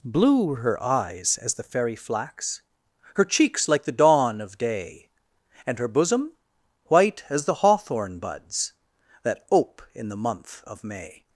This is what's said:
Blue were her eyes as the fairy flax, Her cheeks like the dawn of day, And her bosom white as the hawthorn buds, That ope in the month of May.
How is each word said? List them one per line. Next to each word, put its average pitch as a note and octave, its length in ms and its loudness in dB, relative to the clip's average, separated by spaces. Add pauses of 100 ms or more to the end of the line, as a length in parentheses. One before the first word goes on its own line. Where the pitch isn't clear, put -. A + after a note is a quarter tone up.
Blue G#3 420 2
were C#3+ 120 -2
her A#2 240 -2
eyes F#2+ 600 -2
as A#2 120 -6
the - 100 -10
fairy A#2+ 320 -4
flax, - 640 -8 (540)
Her G3 100 4
cheeks - 420 0
like D3+ 160 2
the - 80 -6
dawn B2+ 500 4
of G2+ 160 -14
day, G#2 520 -6 (560)
And B2 140 -4
her A#2+ 80 -2
bosom F3 460 0 (520)
white F#3+ 440 4
as D3 160 -4
the E3+ 100 -2
hawthorn A#2 640 0
buds, - 540 -8 (500)
That - 280 -4
ope F3 300 2 (120)
in A2 160 -12
the G2+ 80 -10
month G#2+ 480 -8
of - 180 -16
May. G2 400 -14 (120)